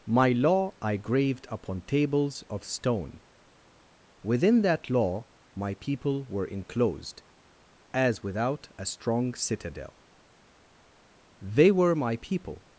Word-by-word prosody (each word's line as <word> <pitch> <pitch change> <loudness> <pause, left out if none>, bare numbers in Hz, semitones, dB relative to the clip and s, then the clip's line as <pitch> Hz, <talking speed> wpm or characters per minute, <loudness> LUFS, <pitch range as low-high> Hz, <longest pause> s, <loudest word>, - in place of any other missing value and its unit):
"My 125 +3 +5
law 180 +10 +3
I 105 -1 -1
graved 130 +5 0
upon 95 -5 -8
tables 145 +5 0
of 105 -1 -7
stone. 115 - -3 1.0
Within 180 - +5
that 165 -8 +1
law 115 -4 0 0.3
my 100 0 -4
people 140 +5 -3
were 100 -6 -4
enclosed, 100 +2 -3 0.7
as 130 -4 +2
without 115 +9 -3
a 95 - -9
strong 120 +4 -1
citadel. - - -5 1.5
They 115 - +7
were 180 -3 +5
my 120 -7 -1
people. 185 - -7
125 Hz, 115 wpm, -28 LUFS, 105-145 Hz, 1.5 s, They